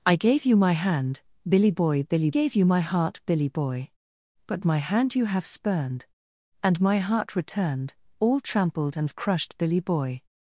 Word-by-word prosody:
I 180 -1 +6
gave 245 - +2
you 245 -3 +6
my 190 -3 +5
hand, 155 -7 -1 0.3
Billy 195 +4 +5
boy, 160 -6 +1
Billy 160 +1 0
gave 295 - 0
you 190 -3 +5
my 180 0 +4
heart 165 -1 -2
Billy 155 -5 0
boy. 135 -2 -4 0.6
But 185 - -6
my 160 -3 +2
hand 220 - 0
you 250 -2 +2
have 190 -4 -2
spurned. 140 -11 -2 0.6
And 180 -3 +3
my 195 +2 +3
heart 215 +3 -2
returned 150 -6 -3 0.2
All 240 +6 +3
trampled 165 - -1
and 150 -2 -4
crushed 190 -6 -2
Billy 170 +1 +1
boy. 140 -8 -3
175 Hz, 170 wpm, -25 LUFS, 150-200 Hz, 0.6 s, I